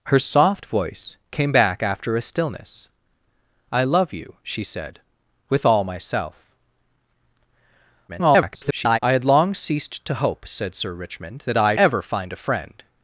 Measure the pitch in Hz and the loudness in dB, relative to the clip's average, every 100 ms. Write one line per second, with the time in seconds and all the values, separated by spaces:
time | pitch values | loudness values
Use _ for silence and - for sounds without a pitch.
0 | - 139 - 143 170 202 - 107 85 - | 2 2 6 4 4 0 -4 -4 -4 -6
1 | - - _ - 143 131 104 - 104 98 | -8 -10 _ -4 2 2 2 0 -4 -4
2 | - 113 - - 160 - - - - _ | -2 -2 -2 -2 -4 -6 -14 -20 -20 _
3 | _ _ _ _ _ _ _ 123 131 170 | _ _ _ _ _ _ _ -2 2 2
4 | 180 85 - - - - - - 76 - | 0 -4 -12 -16 -10 -6 -4 -6 -8 -14
5 | _ _ _ _ _ 139 131 110 95 90 | _ _ _ _ _ 2 4 2 0 -4
6 | - 117 78 _ _ _ _ _ _ _ | -4 -4 -6 _ _ _ _ _ _ _
7 | _ _ _ _ _ _ _ _ _ _ | _ _ _ _ _ _ _ _ _ _
8 | _ 87 170 127 - - - - 120 113 | _ -2 4 4 2 -6 -8 -2 0 2
9 | 123 131 127 139 180 190 - 147 - - | 2 0 4 4 2 -2 -2 -4 -6 -10
10 | - 120 135 82 - - 98 - 101 87 | -8 -2 -2 -2 -4 -2 -2 -4 -6 -8
11 | 87 - 85 123 - 110 107 107 190 113 | -12 -12 -14 -8 -2 2 2 4 4 2
12 | - 104 92 - - 113 73 - _ _ | -4 -6 -6 -8 -4 -4 -6 -20 _ _